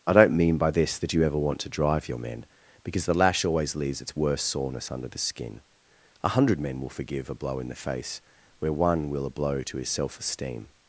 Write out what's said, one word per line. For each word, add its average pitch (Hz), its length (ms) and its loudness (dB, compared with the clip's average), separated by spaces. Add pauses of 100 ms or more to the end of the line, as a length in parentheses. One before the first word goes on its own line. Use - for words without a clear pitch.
I 87 60 2
don't 98 220 8
mean 82 220 6
by 80 140 2
this 78 260 2
that - 160 -2
you 82 100 4
ever 76 140 2
want 73 220 0
to - 100 -8
drive 76 400 0
your 62 80 -4
men, 58 300 -10 (360)
because 90 220 -2
the 87 80 2
lash 90 320 4
always 80 300 0
leaves 69 260 -4
its - 140 -12
worst 73 320 0
soreness 65 440 -4
under 64 160 -6
the - 120 -10
skin. 57 420 -6 (640)
A - 60 2
hundred 120 300 4
men 67 220 -4
will 65 80 -8
forgive 67 400 -6
a 65 60 -6
blow 65 240 -4
in 62 80 -6
the 62 80 -8
face - 460 -6 (360)
where 78 160 -2
one 80 360 2
will 69 160 -4
a 69 40 -6
blow 71 340 -2
to 67 140 -8
his 64 120 -6
self - 300 -4
esteem. 58 520 -8 (180)